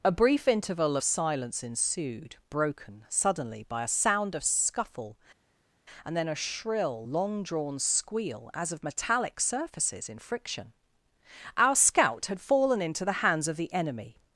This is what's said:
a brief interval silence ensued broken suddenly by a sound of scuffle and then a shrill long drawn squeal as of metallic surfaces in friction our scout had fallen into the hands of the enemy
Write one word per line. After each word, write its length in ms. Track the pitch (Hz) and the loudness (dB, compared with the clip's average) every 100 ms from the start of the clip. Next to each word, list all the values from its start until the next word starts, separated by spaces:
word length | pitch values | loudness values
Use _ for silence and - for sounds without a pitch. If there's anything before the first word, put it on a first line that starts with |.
a 80 | 196 | 2
brief 360 | 175 240 285 - | 4 4 6 4
interval 500 | 214 - 170 156 139 | 2 0 0 2 2
silence 600 | - - 160 143 120 - | 0 0 0 -2 -4 -8
ensued 720 | 120 117 - - 143 113 - - _ | -6 -4 -2 -2 -4 -6 -12 -18 _
broken 560 | 143 151 - - 101 - | 0 0 -2 -14 -18 -6
suddenly 560 | - 196 165 117 110 110 | 0 2 0 -4 -8 -6
by 160 | 117 | -4
a 60 | 117 | -2
sound 460 | - 226 208 202 | 2 2 2 0
of 100 | 165 | -2
scuffle 720 | - - - - 214 - 107 107 _ _ _ _ _ _ - - | 0 0 0 -2 -6 -8 -12 -14 _ _ _ _ _ _ -20 -16
and 120 | - 165 | -4 -2
then 120 | 165 | 0
a 60 | |
shrill 760 | 151 - - 226 220 165 113 | -2 -4 -6 -2 0 0 -2
long 380 | 113 156 202 208 | -4 -2 0 -2
drawn 360 | 190 165 147 139 | -2 -2 -2 -2
squeal 720 | - - - 220 196 107 113 | 0 0 0 -4 -4 -8 -10
as 180 | - 170 | -6 -6
of 100 | 165 | -4
metallic 600 | 151 - - 240 214 - | -6 -6 0 0 0 -2
surfaces 680 | - 247 339 - - - - | -2 -2 -6 -4 -4 -4 -12
in 120 | 110 | -12
friction 520 | - 240 - - 107 _ _ _ _ _ _ - - - | -6 -6 -6 -10 -10 _ _ _ _ _ _ -18 -8 4
our 180 | 247 | 6
scout 520 | 269 - - 240 113 - | 6 6 6 4 2 -6
had 120 | 190 | -6
fallen 420 | - 269 269 233 | 4 4 6 2
into 220 | 165 156 | 0 -2
the 160 | 185 190 | -2 2
hands 260 | 208 160 156 | 2 2 0
of 80 | 156 | -4
the 140 | 165 | -2
enemy 440 | 180 160 117 113 - _ | -2 -2 -4 -10 -18 _